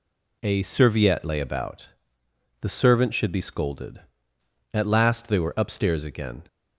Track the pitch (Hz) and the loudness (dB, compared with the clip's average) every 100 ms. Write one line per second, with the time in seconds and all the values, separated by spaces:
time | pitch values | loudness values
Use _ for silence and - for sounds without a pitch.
0 | _ _ _ _ 107 101 95 - 127 110 | _ _ _ _ -2 0 -2 4 4 6
1 | 101 85 80 76 67 67 53 - - _ | 4 4 -2 -4 -4 -6 -6 -12 -20 _
2 | _ _ _ _ _ _ 104 - 127 120 | _ _ _ _ _ _ -8 2 4 4
3 | 123 - 101 92 - - 73 69 64 - | 2 -2 -2 -4 -6 -4 -6 -6 -12 -14
4 | - _ _ _ _ _ _ 107 104 107 | -20 _ _ _ _ _ _ -4 0 2
5 | 117 117 - 101 82 - 104 - 98 80 | 2 0 -2 0 0 -2 -4 -2 0 0
6 | 73 71 67 62 - _ _ | -4 -8 -10 -10 -16 _ _